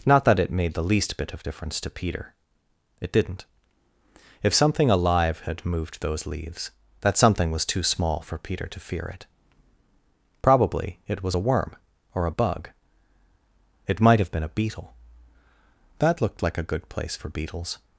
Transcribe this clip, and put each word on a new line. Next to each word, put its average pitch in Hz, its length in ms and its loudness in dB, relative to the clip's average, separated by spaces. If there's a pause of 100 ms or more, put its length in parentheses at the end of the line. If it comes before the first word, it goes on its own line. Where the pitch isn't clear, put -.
Not 139 200 6
that 104 140 6
it 87 120 0
made 87 220 0
the 82 100 -4
least 98 340 0
bit - 160 -6
of - 100 -14
difference - 400 -8
to - 80 -8
Peter. - 440 -8 (680)
It 104 100 -6
didn't. 104 340 0 (960)
If 104 120 2
something 147 360 4
alive 87 520 2
had - 240 -8
moved 82 360 -4
those 78 240 -4
leaves, 78 460 -10 (300)
that 101 160 2
something 95 340 4
was 80 140 -2
too - 180 -4
small 80 380 -2
for 80 160 -10
Peter 87 300 -8
to - 120 -14
fear 82 340 -8
it. - 120 -18 (1160)
Probably 87 680 2
it 90 140 -4
was 92 140 -2
a 90 60 0
worm 110 360 -2 (380)
or 87 140 0
a 82 40 0
bug. 85 420 -2 (1160)
It 95 140 -4
might 113 180 8
have 98 140 -2
been 80 100 -4
a 76 60 -6
beetle. - 460 -6 (1040)
That 165 200 2
looked - 220 -2
like 85 160 0
a 82 60 -4
good 78 240 -6
place - 260 -8
for - 140 -12
beetles. 78 500 -8 (200)